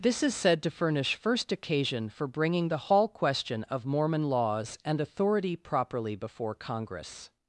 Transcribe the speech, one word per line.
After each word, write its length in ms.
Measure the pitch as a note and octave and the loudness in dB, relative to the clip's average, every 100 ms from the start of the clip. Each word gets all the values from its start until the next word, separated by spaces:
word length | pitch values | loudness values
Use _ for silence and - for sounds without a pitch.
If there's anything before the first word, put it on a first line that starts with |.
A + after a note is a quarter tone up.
This 220 | A3+ A#3+ | 2 2
is 100 | D4 | 0
said 300 | - F#3+ E3 | 2 4 4
to 80 | E3+ | 0
furnish 420 | - E3 D3 C3 | -2 0 2 0
first 380 | - G#3+ A#3+ - | -2 0 -2 -2
occasion 580 | F#3+ - D3 C3+ B2 A2 | -6 0 0 0 -2 -6
for 160 | - | -6
bringing 440 | C#3+ D3 D#3 F3 E3+ | -6 0 0 2 0
the 200 | D#3 - | -2 4
hall 180 | G3+ G#3+ | 4 4
question 580 | - D3+ C3+ - A2+ | 0 0 0 -2 -4
of 200 | A2 C3+ | -2 -4
Mormon 460 | C3 C#3+ D#3 D#3 D3 | -2 0 2 2 2
laws 480 | B2+ A2+ G#2+ G#2 - | 2 2 0 -4 -8
and 160 | D3+ D#3 | -4 -2
authority 600 | D3 - G3 G#3+ F#3 E3+ | -4 0 2 2 0 -6
properly 580 | - C#3 B2 B2+ A2+ G#2 | -2 -2 0 -4 -4 -6
before 380 | A2 - A2 | -8 -6 -6
Congress. 760 | G#2+ - A2+ A2 F2 - - - _ | -6 -6 -6 -6 -10 -12 -16 -20 _